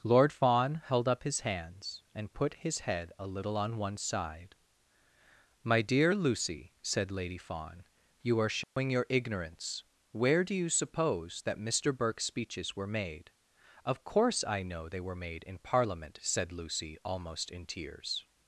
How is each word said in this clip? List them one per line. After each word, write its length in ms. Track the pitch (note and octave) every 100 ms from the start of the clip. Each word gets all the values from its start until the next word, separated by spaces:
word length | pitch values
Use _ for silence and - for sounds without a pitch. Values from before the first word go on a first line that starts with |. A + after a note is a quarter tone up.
Lord 300 | A2 B2 D3
Fawn 480 | - B2+ A#2+ C3 D#3
held 240 | - B2 B2
up 140 | B2
his 200 | D3 C#3
hands, 600 | A2+ F#2 E2 F#2 - - _
and 180 | A2 G#2
put 320 | - C#3+ -
his 140 | E3 -
head 320 | - F2 E2+ -
a 80 | G2
little 280 | F#2+ G2
on 220 | G#2+ G#2 A2+
one 200 | G2+ G2+
side. 580 | - G#2 D#2+ D#2+ F2+ - _ _ _ _ _ _ _ - _ _
"My 200 | A#2 A2+
dear 320 | G#2+ C3 E3
Lucy," 580 | G#3 D3+ A2+ - D#2 C2 _
said 300 | - - F#2+
Lady 260 | F#2+ F2+ F2+
Fawn, 460 | - E2+ D#2 F2 - _ _ _
"you 160 | A#2+ A2+
are 100 | A2
showing 400 | - - - C3+
your 160 | B2+ B2
ignorance. 760 | C3 A#2 G2 E2 E2 - - _ _ _
Where 320 | G#2+ B2 E3
do 120 | F#3
you 140 | F#3+ E3+
suppose 760 | - D3 - D#3+ F#2+ E2+ -
that 160 | - -
Mister 340 | A2 - C#3+
Burke's 320 | C3 A2+ -
speeches 500 | - - A2+ - F2
were 120 | - G2
made?" 420 | G#2+ F#2 D#2 - _ _ _ _ -
"Of 180 | - C3
course 400 | - G#3 A#3+ -
I 200 | - G2+
know 260 | F#2 E2+ E2
they 120 | F#2
were 140 | F2+
made 280 | F2+ E2+ E2
in 160 | - F#2
Parliament," 580 | - B2+ A#2 E2+ D2+ -
said 280 | - - F2
Lucy, 460 | F2 E2 - D#2+ D#2
almost 480 | F#2 F#2 E2+ E2 -
in 160 | F2+ E2+
tears. 580 | F#2+ C#2+ - - - - _